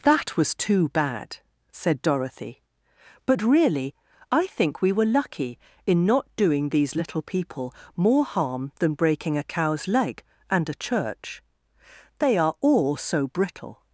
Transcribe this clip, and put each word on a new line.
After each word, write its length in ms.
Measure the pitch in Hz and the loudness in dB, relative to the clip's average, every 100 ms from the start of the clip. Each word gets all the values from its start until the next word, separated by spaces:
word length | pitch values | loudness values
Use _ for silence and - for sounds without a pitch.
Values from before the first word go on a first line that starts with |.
"That 320 | 285 302 - | 4 2 0
was 200 | - 151 | -2 -2
too 340 | - - 196 160 | -2 0 2 2
bad," 480 | 156 143 117 - - _ _ _ | 0 -2 -4 -10 -18 _ _ _
said 300 | - 175 143 | -4 -2 0
Dorothy, 600 | 160 139 127 - 117 - _ _ _ _ - - | 0 0 -2 -8 -14 -14 _ _ _ _ -20 -10
"but 180 | - 196 | -2 0
really 500 | 214 302 311 143 135 _ _ _ - | 4 4 4 0 -4 _ _ _ -2
I 160 | 277 381 | -2 -2
think 340 | - 165 - | 0 -2 2
we 100 | 185 | 0
were 140 | 196 | 2
lucky 540 | 220 254 277 - 123 120 _ _ | 2 0 -2 -6 -6 -6 _ _
in 200 | - 175 | 0 2
not 220 | 180 262 - | 4 2 -2
doing 340 | - 190 143 147 | -2 0 2 0
these 260 | 151 143 | 0 0
little 260 | 160 170 160 | -2 -4 -6
people 520 | - 185 175 - 127 - - | -4 -6 -6 -8 -10 -12 -14
more 300 | - 196 269 | 0 2 2
harm 460 | 277 196 139 127 135 _ | 0 -2 -2 -2 -8 _
than 140 | 165 | -2
breaking 440 | 147 165 156 165 147 | 2 0 0 -2 -4
a 60 | |
cow's 440 | - - 156 156 - | -4 -2 -2 -2 0
leg 360 | 240 180 - _ _ _ | 0 0 -6 _ _ _
and 180 | 185 160 | -2 -2
a 40 | |
church. 680 | - - 233 117 - - - _ _ _ _ - - _ _ | -6 -4 -2 -2 -8 -14 -18 _ _ _ _ -20 -20 _ _
They 180 | 285 196 | 0 2
are 180 | 156 - | 2 2
all 360 | 285 269 139 143 | 2 4 2 -2
so 320 | - 160 135 | -2 -2 -2
brittle!" 540 | - 185 - 117 107 _ | -2 -2 -4 -16 -16 _